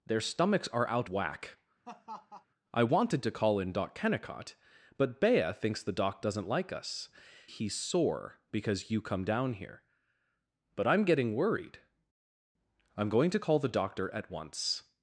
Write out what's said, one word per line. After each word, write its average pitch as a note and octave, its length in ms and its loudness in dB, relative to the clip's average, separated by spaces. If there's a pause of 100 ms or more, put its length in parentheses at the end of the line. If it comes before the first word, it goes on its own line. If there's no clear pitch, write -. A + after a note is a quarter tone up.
"Their A2 160 2
stomachs F#3 480 2
are A#2+ 180 2
out A#2 220 0
whack. F2+ 480 -4 (1160)
I A#2 120 2
wanted E3 380 2
to A2+ 80 -2
call G#2+ 280 2
in F#2 140 -2
Doc F#2 220 -2
Kennicott, - 600 -4 (420)
but B2+ 240 0
Bea F3+ 320 4
thinks G#2+ 300 -2
the G#2 100 -4
doc G2 300 0
doesn't G2+ 260 -2
like E3 240 -2
us - 360 -8 (380)
he's - 280 -6
sore D#2+ 640 -2 (100)
because G#2 400 -2
you G#2+ 120 2
come F#2+ 220 -4
down A#2 300 0
here. - 280 -14 (920)
But G#2 120 0
I'm F#3+ 160 4
getting C#3 300 4
worried." E3+ 460 -2 (1160)
"I'm G#2 140 0
going B2+ 220 6
to G#3 80 2
call D#3 200 4
the C3+ 80 0
doctor F#2+ 460 0
at G#2+ 160 -6
once." - 540 -6 (180)